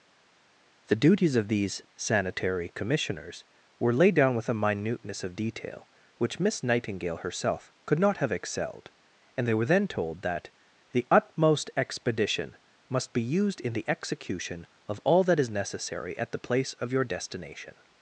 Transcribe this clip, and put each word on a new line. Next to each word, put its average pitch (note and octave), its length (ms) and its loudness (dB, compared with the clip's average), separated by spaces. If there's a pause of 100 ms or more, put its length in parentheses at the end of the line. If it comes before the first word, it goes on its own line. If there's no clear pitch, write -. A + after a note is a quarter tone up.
(880)
The - 80 4
duties D3+ 400 6
of G#2 120 2
these G2+ 340 0 (140)
Sanitary F#2 800 0
Commissioners F#2+ 680 -4 (340)
were A#2+ 160 2
laid F3 200 6
down C3+ 220 4
with A2+ 140 -2
a B2 40 0
minuteness G#2 720 -2
of F2+ 120 -8
detail - 520 -6 (300)
which - 240 -2
Miss G3+ 200 0
Nightingale G2 560 -2
herself - 540 -4 (140)
could D#3 160 2
not G3+ 160 2
have A#2+ 160 0
excelled; - 580 -6 (460)
and A#2+ 100 0
they A2+ 80 4
were A2 100 2
then F#3 220 4
told E2+ 360 -4
that F2 260 -4 (420)
"the B2 180 0
utmost D#3 680 4
expedition G#2+ 800 -2 (320)
must B2+ 240 -2
be A#2+ 100 0
used F#3 380 0
in A#2+ 100 -4
the A2 160 -4
execution F2+ 800 -6 (220)
of G#2+ 160 -4
all F3 180 6
that F3 160 2
is B2 100 0
necessary F#2+ 680 -6
at - 160 -6
the - 100 -8
place C3 300 -2
of B2 180 -8
your C3 140 0
destination. - 720 -10 (260)